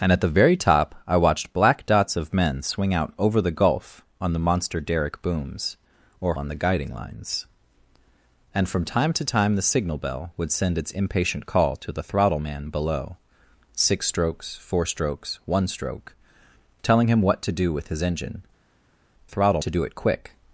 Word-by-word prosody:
And 95 Hz, -, +4 dB
at 90 Hz, -, +4 dB
the -, -, +3 dB
very 130 Hz, -, +6 dB
top 75 Hz, -, +4 dB
I 90 Hz, -, +2 dB
watched 85 Hz, -3 st, +2 dB
black -, -, +4 dB
dots 105 Hz, -2 st, +4 dB
of 80 Hz, 0 st, -5 dB
men 75 Hz, -8 st, +1 dB
swing 100 Hz, -1 st, -1 dB
out 80 Hz, -4 st, -1 dB
over 105 Hz, +2 st, +3 dB
the 90 Hz, -4 st, +1 dB
gulf 80 Hz, -, 0 dB, 0.2 s
on 90 Hz, -2 st, -1 dB
the 85 Hz, -, -1 dB
monster 85 Hz, 0 st, 0 dB
derrick 75 Hz, -1 st, -3 dB
booms, 80 Hz, -7 st, -4 dB, 0.4 s
or -, -, 0 dB
on 70 Hz, +1 st, -6 dB
the 75 Hz, -, -7 dB
guiding 90 Hz, +2 st, -1 dB
lines. -, -, -7 dB, 1.1 s
And 95 Hz, -2 st, +1 dB
from 90 Hz, -3 st, -2 dB
time 140 Hz, +7 st, +1 dB
to 160 Hz, 0 st, -1 dB
time 105 Hz, -6 st, +2 dB
the 95 Hz, -, -1 dB
signal 95 Hz, -, +1 dB
bell 70 Hz, +6 st, -7 dB
would 85 Hz, -2 st, -4 dB
send 90 Hz, -3 st, +1 dB
its 80 Hz, -, -4 dB
impatient 95 Hz, -2 st, -1 dB
call -, -, +2 dB
to -, -, -10 dB
the -, -, -6 dB
throttle 100 Hz, -6 st, +2 dB
man 75 Hz, 0 st, -7 dB
below, 75 Hz, +1 st, -4 dB, 0.6 s
six -, -, +3 dB
strokes, 85 Hz, -1 st, -2 dB
four 85 Hz, -2 st, -2 dB
strokes, 75 Hz, -4 st, -4 dB
one 95 Hz, +2 st, 0 dB
stroke, 95 Hz, -, -8 dB, 0.7 s
telling 115 Hz, +1 st, +5 dB
him 115 Hz, -1 st, +5 dB
what 100 Hz, 0 st, +2 dB
to -, -, -2 dB
do 90 Hz, -2 st, 0 dB
with 75 Hz, -3 st, -5 dB
his 80 Hz, +1 st, -5 dB
engine, 90 Hz, -3 st, -4 dB, 0.8 s
throttle 100 Hz, +1 st, +2 dB
to -, -, -3 dB
do -, -, 0 dB
it -, -, -9 dB
quick. -, -, -2 dB
90 Hz, 185 wpm, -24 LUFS, 80-100 Hz, 1.1 s, very